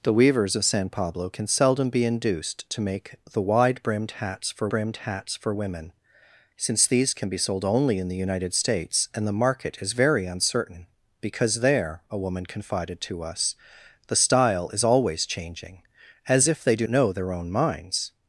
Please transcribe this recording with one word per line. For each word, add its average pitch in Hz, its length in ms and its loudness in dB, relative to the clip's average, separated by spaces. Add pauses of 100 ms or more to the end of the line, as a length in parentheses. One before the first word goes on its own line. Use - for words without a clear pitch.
The 117 100 4
weavers 120 420 6
of 104 100 0
San 95 240 0
Pablo 90 400 -4
can 107 160 -8
seldom 131 460 2
be 120 140 2
induced 113 680 -2
to - 100 -4
make 98 360 -4 (140)
the 110 100 0
wide 120 420 2
brimmed 110 280 -2
hats - 380 -6
for - 200 -4
brimmed 110 280 -2
hats - 380 -8
for - 180 -4
women, 92 420 -6 (640)
since - 300 0
these 131 280 2
can 107 120 -6
be 92 120 -4
sold 98 260 -2
only 117 320 2
in 92 120 -2
the 92 140 -2
United 92 300 -2
States - 600 -2
and 107 120 -2
the 104 140 0
market - 400 0
is 95 120 -6
very 123 340 2
uncertain," 90 580 -4 (380)
because 110 380 0
there," 110 500 2
a 104 80 -4
woman 92 260 -2
confided 90 560 -6
to 85 220 -8
us," - 320 -4 (540)
the - 120 2
style 104 540 4
is 104 100 0
always 113 400 4
changing, 85 560 -10 (480)
as 131 180 6
if 160 160 0
they 117 120 4
do 110 120 0
know 117 260 2
their 92 180 -4
own 87 200 -4
minds." 90 640 -2 (160)